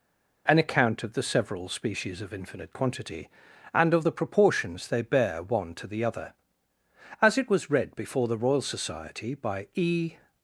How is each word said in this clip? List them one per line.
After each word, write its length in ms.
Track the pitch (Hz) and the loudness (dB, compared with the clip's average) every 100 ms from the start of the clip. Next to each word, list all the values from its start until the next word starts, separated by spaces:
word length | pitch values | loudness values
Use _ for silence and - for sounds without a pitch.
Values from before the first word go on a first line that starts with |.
| _ _ _ _ - | _ _ _ _ 4
An 100 | 156 | 4
Account 440 | 156 151 120 110 | 4 4 2 2
of 120 | 107 | -4
the 100 | 135 | -6
several 440 | 123 127 107 92 90 | 0 0 0 -6 -8
Species 520 | - 117 98 104 90 | -6 -6 -6 -8 -8
of 120 | 104 | -10
Infinite 400 | 101 92 95 85 | -10 -12 -12 -14
Quantity, 560 | - 131 - 107 80 - _ - - - | -2 -2 -2 -10 -12 -12 _ -20 -20 -2
and 180 | - 165 | 2 4
of 120 | 165 | 4
the 100 | 156 | 2
Proportions 760 | - 160 - 202 - 95 87 - | -2 0 6 6 4 -4 -10 -2
they 120 | 120 | -2
bear 420 | 113 139 107 82 | 2 2 2 -2
one 320 | 92 117 85 82 | -2 -2 -2 -10
to 100 | 95 | -8
the 180 | 107 | -4
other; 300 | 117 - 80 _ _ _ _ _ _ _ - - | -4 -4 -12 _ _ _ _ _ _ _ -20 4
as 160 | 220 262 | 4 4
it 100 | 254 | 0
was 220 | 190 - | 0 2
read 240 | 139 101 | 0 0
before 340 | - 104 139 117 | -8 -4 -2 0
the 80 | 113 | 0
Royal 240 | 123 143 | 2 0
Society, 720 | - - - 78 80 - 110 | -2 -6 -8 -8 -10 -10 -8
by 360 | 143 110 98 101 | -6 -6 -6 -6
E. 420 | - 170 170 165 - _ _ | -2 0 0 -2 -8 _ _